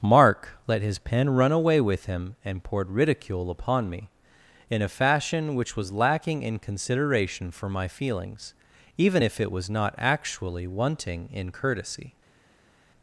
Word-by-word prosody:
Mark - - +8 0.2
let 110 -2 +1
his 105 -2 -2
pen 130 +4 +1
run 130 +1 +5
away 160 -1 +5
with 100 -8 0
him 90 +2 -6
and 95 -2 -7
poured 95 -2 -4
ridicule 105 - 0
upon 120 +5 -1
me, 90 +4 -11 0.6
in 115 -2 0
a 100 - 0
fashion 150 - +2
which 120 -2 -3
was 100 -4 -5
lacking 150 +8 +1
in 110 -2 -4
consideration 100 - -1
for 100 +3 -8
my 95 -1 -3
feelings 105 - -6 0.5
even 185 -2 +5
if 110 - +1
it 110 -1 -1
was 90 0 -5
not 105 -1 -1
actually 95 -10 -1
wanting 95 - -3
in 95 -2 -7
courtesy. - - -4
105 Hz, 150 wpm, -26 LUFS, 95-135 Hz, 0.6 s, Mark